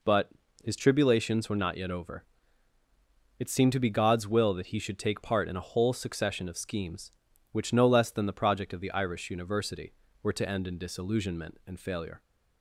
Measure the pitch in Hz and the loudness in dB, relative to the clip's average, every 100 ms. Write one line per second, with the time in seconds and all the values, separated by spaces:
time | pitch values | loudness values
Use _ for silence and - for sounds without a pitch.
0 | - 101 - _ _ _ - - 139 135 | 4 2 2 _ _ _ -8 4 4 6
1 | 139 113 - 113 - 104 90 82 92 90 | 4 4 2 -2 0 -2 -2 -4 -6 -6
2 | 87 - _ _ _ _ _ _ _ _ | -8 -14 _ _ _ _ _ _ _ _
3 | _ _ _ _ - - 131 131 123 104 | _ _ _ _ -4 4 4 6 2 4
4 | 110 117 104 113 110 90 - 107 - 98 | 4 4 2 2 2 0 -4 -6 -6 -4
5 | 107 104 - 110 85 104 - 117 120 127 | -4 -4 -2 -2 0 -6 -4 2 2 0
6 | - - 101 - 92 - - 107 90 90 | -8 -4 -4 -4 -8 -8 -6 -6 -6 -10
7 | - _ _ _ _ 107 - 117 123 123 | -16 _ _ _ _ -6 0 4 6 6
8 | 113 - 101 - 107 98 98 90 95 98 | 2 -2 -4 0 0 0 -4 -8 -6 -4
9 | 95 85 - 90 87 104 - 80 80 _ | -4 -6 -8 -10 -4 -4 -4 -10 -12 _
10 | _ _ 107 - 98 98 92 87 87 - | _ _ -4 -2 -2 -2 -4 -6 -8 -8
11 | 92 110 95 85 80 - - 92 - 90 | -2 -2 -2 -6 -8 -14 -14 -10 -6 -6
12 | 82 - _ _ _ _ | -8 -14 _ _ _ _